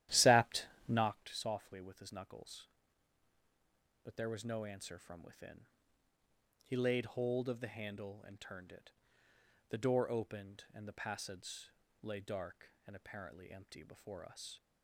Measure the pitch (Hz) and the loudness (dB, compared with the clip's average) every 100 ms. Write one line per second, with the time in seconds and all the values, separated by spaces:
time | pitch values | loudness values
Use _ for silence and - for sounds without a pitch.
0 | - - 135 117 - - - - - 117 | 4 8 12 12 10 -4 -8 -14 2 4
1 | 110 - - - 117 104 - 95 92 92 | 4 0 -10 -6 -4 -4 -6 -12 -12 -12
2 | 101 98 98 - - - - _ _ _ | -10 -10 -10 -14 -14 -16 -16 _ _ _
3 | _ _ _ _ _ _ _ _ _ _ | _ _ _ _ _ _ _ _ _ _
4 | - - 113 110 117 113 104 98 - 87 | -12 -6 -4 -4 -2 -4 -4 -8 -10 -12
5 | - 87 - - - 82 117 _ _ _ | -12 -14 -14 -14 -16 -16 -20 _ _ _
6 | _ _ _ _ _ _ - 127 123 123 | _ _ _ _ _ _ -4 2 4 2
7 | 117 - 123 123 127 117 117 110 104 101 | 0 -2 0 2 0 -4 -6 -6 -6 -6
8 | 101 104 95 101 - 95 90 90 - _ | -10 -10 -16 -16 -12 -10 -12 -16 -20 _
9 | _ _ _ - _ _ _ 113 127 127 | _ _ _ -20 _ _ _ 0 4 6
10 | 123 117 104 107 98 101 - 107 104 - | 4 0 0 -8 -10 -16 -16 -12 -12 -6
11 | 110 101 - 92 - - - _ _ _ | -4 -4 -6 -10 -10 -12 -14 _ _ _
12 | 107 104 98 101 87 - - _ - 98 | -6 -6 -4 -4 -4 -10 -20 _ -16 -16
13 | - 104 92 78 92 95 95 - 80 101 | -12 -10 -10 -12 -14 -16 -14 -16 -16 -14
14 | - 92 - - - - _ _ | -10 -8 -10 -12 -14 -14 _ _